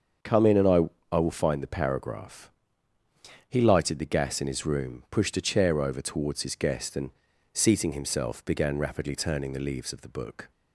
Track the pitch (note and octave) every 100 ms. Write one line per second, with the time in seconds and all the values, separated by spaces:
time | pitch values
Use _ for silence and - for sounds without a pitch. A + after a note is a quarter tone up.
0 | _ _ - A2+ A2 G2+ G2 F2 D#2+ _
1 | _ E2+ E2 - E2 C#2+ C2+ F#2+ C#2 C2
2 | A#1+ G#1 - - - _ _ _ _ _
3 | _ _ - - _ B2 A#2 F2+ - D2+
4 | D2+ E2+ C2+ - C#2 C2 D#2 C#2+ B1+ B1
5 | _ - G2 - - G#2+ F#2 D2+ C#2 B1+
6 | - D#2+ D2 C#2 C2+ - D2+ B1+ - D2
7 | C2 _ _ _ _ - - G2+ E2+ C#2+
8 | C#2 - A#1+ - - D#2+ D2 C#2+ C#2 -
9 | C#2+ C#2+ E2+ D2 C#2 C2+ C#2 C2 - -
10 | B1+ C2+ A1+ - - _ _